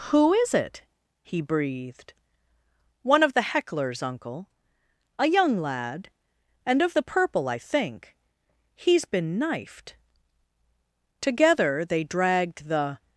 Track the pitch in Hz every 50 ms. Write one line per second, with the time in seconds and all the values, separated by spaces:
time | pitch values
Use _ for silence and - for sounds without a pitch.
0 | - - - 294 302 320 370 453 494 - - 180 110 - - - _ _ _ _
1 | _ _ _ _ _ - - 170 151 - 160 156 147 139 131 127 127 127 120 -
2 | - - _ _ _ _ _ _ _ _ _ _ _ _ _ _ _ _ _ _
3 | _ 240 277 311 311 294 - 254 208 - - 311 - - - 151 139 127 123 -
4 | 147 127 127 120 - 120 123 165 196 _ _ _ _ _ _ _ _ _ _ _
5 | _ _ _ - 262 311 339 392 381 311 233 185 156 143 131 123 120 120 127 170
6 | 196 - _ _ _ _ _ _ _ _ _ _ _ 247 254 277 339 359 - 311
7 | 262 - - - 262 - - 180 139 127 120 120 - - - 294 233 143 117 -
8 | - - _ _ _ _ _ _ _ _ _ _ _ _ _ _ - 349 349 339
9 | - _ - 185 165 160 165 208 294 330 269 139 98 - - - _ - - _
10 | _ _ _ _ _ _ _ _ _ _ _ _ _ _ _ _ _ _ _ _
11 | _ _ _ _ - 285 247 233 311 320 339 - 185 143 135 147 170 170 175 160
12 | 160 - - 180 185 185 185 180 180 175 - - 147 151 160 151 147 143 139 -
13 | _ _ _